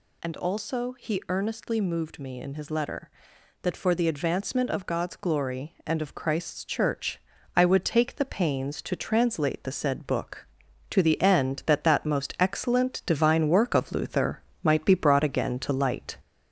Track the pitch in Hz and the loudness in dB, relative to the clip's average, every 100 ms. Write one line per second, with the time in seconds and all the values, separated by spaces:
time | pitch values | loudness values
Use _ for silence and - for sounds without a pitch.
0 | _ _ 170 160 180 208 - 247 247 254 | _ _ -8 -4 -4 -4 -4 -4 -4 -8
1 | - 208 - 185 202 220 - 226 190 170 | -4 -4 -2 -2 -2 -6 -4 -2 0 -2
2 | 160 - 135 127 139 147 147 156 147 - | -4 -6 -8 -6 -8 -8 -4 -4 -2 -6
3 | - _ - _ _ _ 180 - 185 175 | -10 _ -20 _ _ _ -4 0 0 2
4 | 170 143 165 180 - 254 247 202 - 170 | 0 0 -2 -2 -2 -2 -2 -2 -2 -4
5 | 175 - 180 156 131 127 151 _ - 160 | -4 -4 -2 0 0 -4 -8 _ -4 -2
6 | 147 - - 156 - - - - 180 - | -2 -4 -2 -2 -4 -14 -8 0 0 0
7 | - - _ _ - - 180 185 - 233 | -8 -10 _ _ -2 2 4 4 4 2
8 | 240 - 269 - 165 135 135 - - - | 0 -2 -6 0 0 0 -4 -6 -6 -6
9 | - 220 240 - 143 - - - 147 131 | 0 0 0 0 -2 -2 -8 -4 -2 -4
10 | - 123 - - - _ _ _ - - | -2 -4 -4 -16 -18 _ _ _ -2 2
11 | 160 - 190 175 131 139 - 147 160 151 | 2 4 4 4 2 -2 2 2 4 2
12 | 151 147 - - 190 - - 247 254 - | 2 -2 -4 -2 -2 0 0 0 0 -4
13 | - 147 156 160 151 180 240 131 - - | -2 2 4 4 4 2 4 0 0 -4
14 | - 143 131 147 - _ 170 156 - 185 | -2 -2 -2 -4 -16 _ 0 2 4 4
15 | 151 139 147 131 123 127 - 135 135 110 | 4 4 2 0 -2 -4 -2 -2 -2 -2
16 | - - _ _ _ | -8 -16 _ _ _